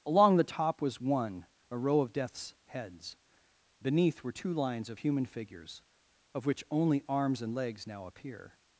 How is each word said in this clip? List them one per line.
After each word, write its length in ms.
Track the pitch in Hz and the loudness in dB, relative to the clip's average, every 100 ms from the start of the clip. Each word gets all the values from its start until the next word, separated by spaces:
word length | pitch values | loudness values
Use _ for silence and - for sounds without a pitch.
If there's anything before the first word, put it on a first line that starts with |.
Along 320 | - 175 208 185 | 4 8 8 8
the 60 | |
top 380 | 156 - 160 - | 4 0 -2 0
was 180 | 143 - | -4 -2
one 460 | 127 139 113 92 87 _ _ | 0 0 -2 -6 -14 _ _
a 80 | 120 | -4
row 240 | 135 147 | 2 2
of 100 | 127 | 2
death's 440 | 139 127 - - _ _ | -4 -6 -8 -16 _ _
heads. 500 | 135 104 85 - - _ _ _ _ _ _ | -12 -10 -14 -18 -18 _ _ _ _ _ _
Beneath 420 | 135 156 175 - | 0 4 2 2
were 80 | 127 | -10
two 240 | - 185 | -6 -4
lines 340 | 165 131 117 110 | -2 -2 -4 -8
of 120 | 110 | -4
human 280 | 151 143 123 | -2 0 -2
figures, 560 | 117 104 92 80 - _ _ _ _ _ | -6 -12 -14 -16 -18 _ _ _ _ _
of 120 | 139 127 | -4 -2
which 180 | 131 - | -2 0
only 320 | 151 165 143 - | 2 4 2 0
arms 340 | 139 139 127 | 0 0 0
and 120 | 113 | -2
legs 320 | 123 123 107 - | -4 -4 -6 -12
now 200 | 101 92 | -12 -12
appear. 520 | - 139 104 92 _ _ | -12 -14 -14 -18 _ _